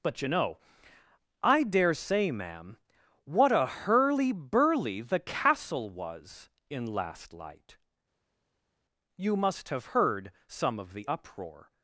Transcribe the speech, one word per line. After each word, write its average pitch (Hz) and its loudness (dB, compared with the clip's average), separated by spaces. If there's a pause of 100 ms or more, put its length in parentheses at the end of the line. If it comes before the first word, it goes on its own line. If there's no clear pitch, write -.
But 147 -4
you 135 -2
know, 131 0 (840)
I 294 4
dare 185 4
say, 196 0
ma'am, 90 -8 (480)
what 226 4
a 151 4
hurly 262 2
burly 180 2
the 123 -2
castle 151 0
was 82 -12 (200)
in 127 -6
last 98 -6
light; 80 -16 (1400)
you 208 0
must 196 -2
have 135 -6
heard 107 0 (160)
some 123 -2
of 92 -12
the 104 -8
uproar." 90 -10 (120)